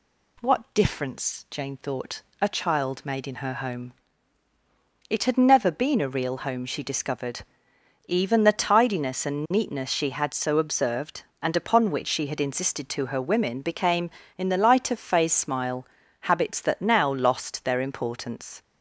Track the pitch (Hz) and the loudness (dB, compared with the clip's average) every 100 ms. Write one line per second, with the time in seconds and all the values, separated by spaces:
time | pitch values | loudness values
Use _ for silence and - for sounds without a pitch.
0 | _ _ _ _ 233 - - - 202 - | _ _ _ _ 0 0 2 2 2 0
1 | 139 120 - - - - 139 139 - 131 | -6 -4 -8 -8 -10 -8 -8 -8 -6 -6
2 | - - _ _ 202 - 180 151 135 131 | -6 -12 _ _ -2 0 0 0 0 -4
3 | 139 135 131 127 135 127 127 123 123 - | -6 -6 -6 -6 -6 -4 -6 -6 -10 -16
4 | _ _ _ _ _ _ _ _ _ _ | _ _ _ _ _ _ _ _ _ _
5 | _ 214 - 247 254 269 190 156 262 254 | _ -2 0 4 6 6 6 0 0 2
6 | 139 131 127 127 143 127 127 - 135 131 | 0 -2 -2 -2 -4 -6 -6 -6 -6 -4
7 | - 123 123 120 - _ _ _ _ _ | -4 -4 -6 -8 -16 _ _ _ _ _
8 | - 180 190 226 214 208 - 208 247 190 | -2 0 2 4 4 4 4 6 6 0
9 | 135 131 143 143 151 196 - 143 131 - | -2 -2 -4 -4 0 0 0 -6 -4 -4
10 | 143 135 147 - 156 151 156 - 123 120 | -4 -2 -4 -2 0 0 0 -2 -2 -2
11 | 151 - - _ 165 165 - 233 220 147 | -6 -14 -20 _ -2 -2 4 4 4 0
12 | - - 143 147 143 - 139 - 135 - | -2 -4 -4 -2 -2 -2 -4 -4 -6 -4
13 | 127 135 131 226 139 123 143 - 175 175 | -2 -2 0 0 0 -2 -6 0 2 2
14 | 170 - - - 185 185 220 262 - 240 | -2 -10 -20 -4 0 4 6 4 2 -6
15 | - 175 165 - - 131 127 127 - _ | 0 2 4 0 -2 -2 -2 -6 -10 _
16 | _ _ - 170 160 - - - 202 226 | _ _ -2 0 0 -2 -2 0 2 2
17 | 143 135 127 127 - - - 127 135 - | 2 2 2 2 -6 -6 -2 -2 -2 -4
18 | 120 120 - 117 - - _ _ | -6 -4 -8 -10 -12 -18 _ _